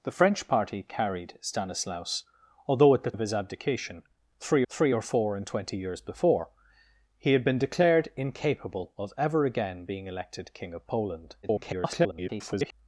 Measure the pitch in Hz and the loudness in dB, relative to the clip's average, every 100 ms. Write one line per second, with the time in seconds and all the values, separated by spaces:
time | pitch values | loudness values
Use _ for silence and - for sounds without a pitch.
0 | - - 180 202 - 120 101 104 - - | -8 4 4 4 0 0 0 -6 -8 -4
1 | 107 92 87 - - - 95 87 - 87 | -2 -2 -8 -10 -6 -4 -4 -6 -6 -6
2 | 87 - - _ _ _ - 127 143 131 | -6 -8 -10 _ _ _ -2 8 8 8
3 | 123 101 107 107 95 92 - 120 - 85 | 2 -4 -2 -2 -4 -6 -4 -4 -6 -14
4 | _ _ _ _ - 147 123 - 151 117 | _ _ _ _ 0 2 2 2 2 2
5 | - 123 107 101 98 110 101 101 92 87 | 0 0 0 -4 -6 -6 -6 -6 -6 -8
6 | - - 175 104 82 _ _ _ _ _ | -10 0 2 2 -2 _ _ _ _ _
7 | _ _ 143 135 120 131 135 - 175 165 | _ _ 2 4 4 0 0 4 6 6
8 | 156 - 135 - 151 131 92 92 90 - | 2 -6 -6 -2 -2 -2 -4 -8 -8 -8
9 | 98 - 151 160 139 117 98 90 90 95 | -8 -2 0 2 2 0 -4 -6 -8 -8
10 | 95 92 - - 90 - 92 82 - 117 | -6 -8 -8 -12 -14 -12 -12 -12 -4 -4
11 | 104 82 82 - - 104 - 92 87 - | -2 -6 -12 -12 -2 -2 -2 -4 -4 0
12 | - - 90 107 - 101 87 _ | 0 0 -6 -6 -6 -4 -4 _